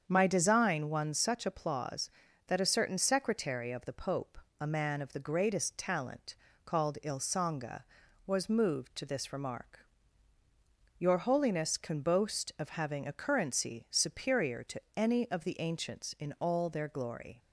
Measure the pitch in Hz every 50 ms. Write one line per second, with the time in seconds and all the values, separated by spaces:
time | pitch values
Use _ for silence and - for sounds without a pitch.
0 | _ - 180 190 190 185 180 185 165 196 220 233 233 208 165 151 151 151 156 156
1 | 151 151 147 - - 226 240 233 - 196 - - - 170 147 123 - - - 135
2 | - - _ - - _ _ _ _ - 185 185 190 180 - 233 - - 190 180
3 | - - 262 269 269 - 208 - - 143 127 123 120 120 123 123 - - - -
4 | - 196 175 - - _ - - - _ _ _ 151 151 156 156 151 151 147 143
5 | 143 135 - 139 135 151 147 170 196 226 202 170 - - - - - - 185 156
6 | 127 113 - - _ - - _ - - - _ _ - - 160 151 151 143 147
7 | - 151 139 135 - - - 196 180 170 156 135 123 110 95 - - _ - -
8 | - _ _ _ _ - 190 190 175 - 220 226 226 185 147 135 123 - _ -
9 | 160 135 143 131 - - - 139 143 131 120 - - _ - - - _ _ _
10 | _ _ _ _ _ _ _ _ _ _ _ _ _ _ _ _ _ _ _ _
11 | 175 180 180 180 - 240 262 294 294 240 190 160 160 - - - - - 160 147
12 | 135 170 175 185 214 202 - - - - - - 156 - - - 156 147 147 143
13 | 135 143 139 - - - 285 262 175 127 - - - 113 113 117 - _ - -
14 | - 160 _ - - 262 262 240 175 131 117 120 123 - - - _ _ _ 202
15 | 214 226 240 240 233 - 185 175 - 185 - - 160 165 165 160 - - 110 -
16 | - - - - 151 147 - _ - 175 170 170 175 170 156 156 151 147 - 143
17 | 123 120 117 - - - 117 - _ _